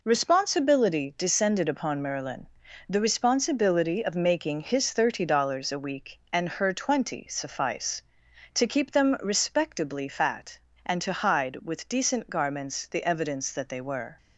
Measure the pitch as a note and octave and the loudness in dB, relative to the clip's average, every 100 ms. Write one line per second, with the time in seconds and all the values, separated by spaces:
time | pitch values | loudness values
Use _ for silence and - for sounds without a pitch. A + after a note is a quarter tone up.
0 | A3 A#3 - F4 G4+ F4+ C#4 C#4+ G#3+ D#3+ | 2 2 6 4 4 2 4 6 4 2
1 | C#3 - F3+ - G#3+ G3+ D#3+ C3+ D#3+ C#3+ | -4 -4 -2 2 2 2 0 0 -2 -2
2 | C#3 C#3 C3 A#2+ - - - - - G3+ | -2 -4 -4 -8 -14 -20 -20 -20 -2 0
3 | A3 - A#3+ C4+ C4+ C4 G3+ E3+ E3 F#3 | 0 2 2 2 0 2 4 4 2 0
4 | G#3+ F3 F3 F3 D#3 D3 - C4 - - | -2 0 2 2 0 -4 -2 0 0 2
5 | A#3 A3+ D#3+ D3 C#3 C3+ C3+ C#3+ C#3 C#3 | 0 0 0 2 2 -2 -4 -6 -6 -8
6 | - - _ F3 F3 - F#3+ F#3 - C#4+ | -12 -20 _ -2 -2 0 -2 0 0 0
7 | - - - - C#3+ - C3 - - - | 0 -6 -8 -8 -8 -4 -4 -2 -6 -8
8 | _ _ _ - - - A#3+ C#4 C#4 C#4+ | _ _ _ -20 -8 0 2 2 2 2
9 | C4+ C4+ G3 G3+ - D4 D#4 - D3 C#3+ | 4 2 0 -2 0 0 -2 -2 -4 -4
10 | C#3 - D3+ A2 - - _ _ - F3+ | -6 0 -2 -2 -14 -20 _ _ -4 -2
11 | F#3+ F3 G#3 D#3+ C3 - E3 D#3+ - B3 | -2 0 2 2 0 -6 -8 -8 -2 -2
12 | B3+ B3 - F3 C#3+ C#3+ C#3 - - E3+ | 0 -2 -2 -2 0 -2 -6 -8 -6 -2
13 | E3+ D#3+ D3+ C#3 B2+ - C3 B2+ C3 C3+ | 0 0 -2 -4 -4 -6 -6 -8 -6 -6
14 | A#2 - _ | -8 -14 _